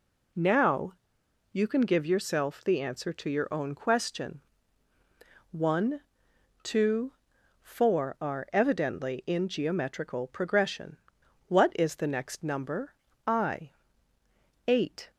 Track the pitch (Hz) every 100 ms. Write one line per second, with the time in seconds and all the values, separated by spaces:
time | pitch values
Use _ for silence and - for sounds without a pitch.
0 | _ _ _ - 175 247 226 139 180 -
1 | _ _ _ _ _ 190 214 185 175 170
2 | 151 190 - 156 143 - - 165 135 131
3 | 175 160 156 143 - 156 143 143 - 233
4 | - - 139 - _ _ _ _ _ _
5 | _ _ - - _ 160 160 165 226 294
6 | _ _ _ _ _ _ - 214 214 220
7 | 262 _ _ _ _ _ - - 233 170
8 | 135 - 151 139 - 190 262 - 139 110
9 | 131 131 - 175 185 - 147 185 135 -
10 | 151 123 127 - 175 202 196 - - 156
11 | _ _ _ _ _ 175 320 - 160 -
12 | 147 135 - - 156 139 135 165 277 _
13 | _ _ - 226 220 - 156 _ _ _
14 | _ _ _ _ _ _ - 247 180 -
15 | -